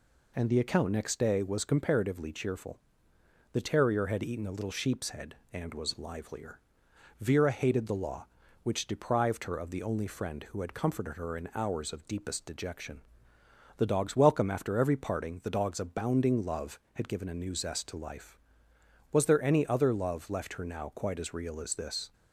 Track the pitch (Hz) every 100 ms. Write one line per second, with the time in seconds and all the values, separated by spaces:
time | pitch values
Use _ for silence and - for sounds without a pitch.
0 | _ _ _ - 117 120 120 185 101 107
1 | - - 113 98 95 101 - 143 - 139
2 | 98 87 78 78 104 92 - - _ _
3 | _ _ _ _ _ 123 - 151 127 104
4 | 98 104 95 117 101 98 101 - 135 120
5 | - 80 73 - _ 90 82 78 78 -
6 | 82 82 78 - - - _ _ _ _
7 | - - 107 143 147 123 131 123 110 98
8 | 82 67 - _ - - 120 113 - 104
9 | - 120 117 113 - 82 85 90 98 110
10 | 101 - 90 73 - 104 87 - 160 -
11 | 82 76 85 82 85 110 110 82 76 78
12 | - 104 - - - 80 90 87 - 71
13 | - - - _ _ - - - 107 95
14 | 98 123 143 - 98 95 - 104 135 139
15 | - 90 82 90 107 101 101 90 90 -
16 | 113 127 127 123 90 80 71 - _ -
17 | 117 101 92 85 92 87 87 76 - 82
18 | 78 73 - - _ _ _ _ _ _
19 | _ 151 147 151 131 156 143 123 139 107
20 | 92 85 - 98 - - 87 82 76 -
21 | 104 85 80 85 85 78 73 - 76 -
22 | - _ _